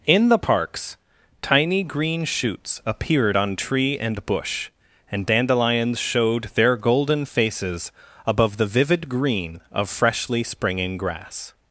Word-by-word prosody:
In 205 +10 +7
the 235 -2 +6
parks - - -2 0.4
tiny 165 +8 +3
green 160 +1 -2
shoots - - -3
appeared 115 -11 +1
on 100 -1 +1
tree 135 +4 0
and 110 -4 -5
bush, - - -3 0.4
and 100 -1 -4
dandelions 120 0 +2
showed 115 -4 0
their 125 +3 +5
golden 145 +5 +1
faces 100 -9 -2 0.4
above 110 -3 +2
the 110 - +1
vivid 140 +9 +1
green 105 - -2
of 100 -1 -2
freshly 115 +2 +1
springing 95 -3 -3
grass. 95 - -7
120 Hz, 130 wpm, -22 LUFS, 105-140 Hz, 0.4 s, In